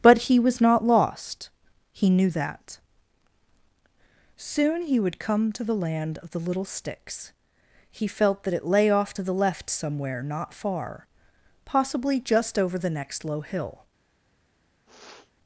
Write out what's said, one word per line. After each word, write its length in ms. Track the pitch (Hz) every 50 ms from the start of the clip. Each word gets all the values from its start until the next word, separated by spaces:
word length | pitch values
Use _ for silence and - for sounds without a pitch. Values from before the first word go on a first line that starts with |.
But 180 | - 233 240 226
he 200 | - - 254 247
was 200 | 233 254 247 -
not 260 | 233 233 233 233 214
lost. 640 | 233 240 214 151 - - - - - - _ - - _ _ _ _ _ _ _ _
He 180 | _ - - 190
knew 220 | 185 185 190 190
that. 480 | 151 165 143 151 - - _ - - - _ _ _ _ _ _ _ _ _ _ _ _ _ _ _ _ _ _ _ _ _ _ _ _ _ _ _ _ _ _ _
Soon 480 | - - - - 294 294 302 320 339 349
he 160 | 311 269 233
would 200 | 202 185 - _
come 320 | - - 214 208 220 220
to 120 | 208 - 233
the 120 | 208 226
land 420 | 202 180 160 160 156 156 160 156 - -
of 80 | 165
the 80 | - 170
little 260 | 165 180 180 185 196
sticks. 640 | - - - _ 147 - _ _ - - - - - _ _ _ _ _ _ _ _ _ _ _ _
He 160 | _ - 214
felt 360 | 202 - - 214 202 196 196 -
that 100 | 196 175
it 120 | - -
lay 240 | 170 190 208 214 208
off 240 | 202 202 202 - -
to 100 | - 185
the 100 | 185 185
left 360 | 190 202 190 165 - - -
somewhere, 540 | - - - 147 147 143 139 135 131 120 135
not 300 | 147 147 160 - - -
far 520 | - - 202 190 160 120 - - - - _ _ _ _ _ _ _ _ _ _ _ _
possibly 560 | - - 269 - - - 262 240 277 277 254
just 360 | 247 - 220 226 233 - -
over 220 | 214 190 180 180 180
the 100 | 170 180
next 360 | 160 147 139 - - - -
low 160 | 156 147 151
hill. 460 | 143 - - 180 135 85 - - _ _ _ _ _ _ _ _ _ _ _ _ _ _ _ _ _ _ _ _ _ _ - - - - - - - _ _ _ _